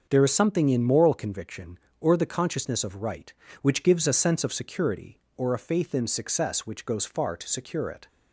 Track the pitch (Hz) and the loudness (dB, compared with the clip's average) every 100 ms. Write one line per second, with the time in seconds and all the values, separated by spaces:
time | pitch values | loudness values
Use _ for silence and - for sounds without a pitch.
0 | _ 139 135 - 208 185 143 123 120 143 | _ 4 4 4 2 4 2 4 4 6
1 | 165 120 107 95 87 - 85 90 _ _ | 4 2 -6 -8 -12 -14 -16 -18 _ _
2 | 156 170 160 - 175 135 - 117 101 98 | 2 2 0 -2 -2 -2 -4 -4 -6 -6
3 | 110 85 - _ - - 139 135 180 175 | -8 -8 -14 _ -20 0 0 2 2 4
4 | 151 123 170 165 127 - 131 - 156 95 | 2 2 2 0 -2 -6 -8 -2 -2 -2
5 | 101 - _ - 127 123 - 170 151 139 | -10 -20 _ -6 -2 -2 -2 -4 -2 -2
6 | 113 - - - 147 - - 107 - 110 | -2 -4 -6 -4 -2 -4 -8 -10 -4 -4
7 | - - 123 85 - - - 165 98 - | -4 -4 -4 -6 -8 -8 -6 -6 -6 -8
8 | - _ _ | -20 _ _